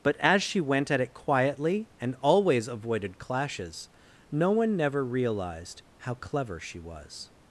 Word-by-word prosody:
But 145 Hz, +1 st, +2 dB
as 190 Hz, +2 st, +6 dB
she 195 Hz, 0 st, 0 dB
went 140 Hz, -1 st, 0 dB
at 140 Hz, -2 st, +3 dB
it 125 Hz, -, -3 dB
quietly 145 Hz, -, 0 dB
and 125 Hz, +1 st, -4 dB
always 145 Hz, -, +5 dB
avoided 110 Hz, -5 st, -5 dB
clashes, 130 Hz, -, -6 dB, 0.4 s
no 165 Hz, +6 st, +2 dB
one 220 Hz, -1 st, +2 dB
never 145 Hz, -3 st, +1 dB
realized 105 Hz, -10 st, -4 dB, 0.2 s
how 125 Hz, -, -7 dB
clever 125 Hz, -, -6 dB
she 85 Hz, -, -11 dB
was. 80 Hz, -3 st, -14 dB
130 Hz, 150 wpm, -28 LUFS, 110-150 Hz, 0.4 s, as